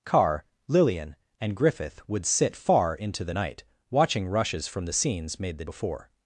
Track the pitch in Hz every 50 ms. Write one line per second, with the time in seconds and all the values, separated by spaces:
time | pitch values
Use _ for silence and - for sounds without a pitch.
0 | _ - - 147 98 80 76 76 _ _ _ _ _ - 139 180 170 127 92 82
1 | 76 76 73 _ _ _ _ _ 113 107 101 95 139 160 - - 80 73 - -
2 | - - 104 107 87 - - - 147 - - - - - - 123 90 82 82 -
3 | 107 104 95 - 92 82 87 98 101 73 - - _ _ _ _ _ _ 123 139
4 | 160 - - 113 95 90 98 110 113 - - 80 73 - - 98 90 85 82 -
5 | - 151 104 85 80 80 - - 98 90 82 78 82 - - - - 92 76 -
6 | - _ _ _ _